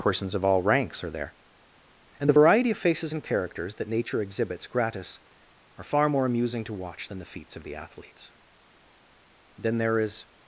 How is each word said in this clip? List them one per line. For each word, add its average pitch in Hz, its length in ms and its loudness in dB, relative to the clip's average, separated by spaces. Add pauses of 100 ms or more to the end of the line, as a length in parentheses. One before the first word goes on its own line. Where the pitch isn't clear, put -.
Persons 98 320 0
of 92 100 0
all 95 200 4
ranks 113 400 0
are 85 80 -4
there; 76 240 -8 (840)
and 143 120 6
the 139 100 8
variety 202 320 6
of 208 80 0
faces 160 380 0
and 156 100 -6
characters 92 540 -4
that 98 120 -6
nature 113 340 -2
exhibits 98 440 -4
gratis, 113 540 -4 (580)
are - 60 -12
far 147 260 2
more 139 160 2
amusing 120 380 0
to 110 100 -6
watch 90 340 -8
than 95 120 -10
the - 60 -10
feats - 300 -12
of 80 60 -12
the 76 140 -10
Athletes. - 560 -14 (1200)
Then 113 220 0
there 113 220 2
is 107 260 -2 (220)